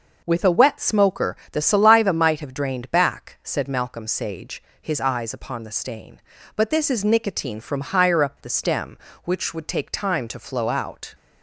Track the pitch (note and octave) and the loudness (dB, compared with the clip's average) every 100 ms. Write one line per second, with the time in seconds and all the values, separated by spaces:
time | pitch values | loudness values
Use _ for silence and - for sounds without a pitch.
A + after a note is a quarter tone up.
0 | _ _ - E3+ F#3+ F3 C4+ - - G#3+ | _ _ -2 2 4 6 4 4 -2 2
1 | G3 - F#2+ - - D3+ - G3+ G#3+ A3+ | 2 2 -4 -4 -6 -4 2 4 6 6
2 | G#3 E3+ D#3+ D#3 C3+ C3 C#3 B2+ A#2+ F3 | 4 2 2 0 -6 -4 -4 -4 0 2
3 | E3 - - - - - C3+ C3 B2 - | 2 -2 -18 -18 -6 -4 -2 -2 -4 -6
4 | A2 - A2 F2+ G#2+ - _ _ - D3 | -8 -6 -6 -6 -12 -16 _ _ -6 -2
5 | C3+ B2 A#2 A#2+ - B2 A2 - - A2 | -2 -2 -6 -10 -8 -8 -8 -8 -8 -10
6 | - - _ - - - G#3+ D#4 D4 A3+ | -14 -20 _ -20 -12 -2 0 0 0 0
7 | G#3 A3+ G#3+ - C3 G#2+ - C#3 C3 F#3+ | 2 2 0 -6 -6 -8 -6 -6 -2 2
8 | F3+ E3+ C#3+ _ B2 - - C3+ C#2+ - | 4 4 2 _ -8 -4 0 -2 -4 -14
9 | - - - F3+ - E3 - E3 - - | -20 -12 -6 -4 -4 -8 -4 -4 -4 -6
10 | G3+ E3+ A2+ - - B2+ A2+ C3+ A2+ - | -2 -2 -2 -8 -4 -2 0 0 -4 -10
11 | - - _ _ | -18 -18 _ _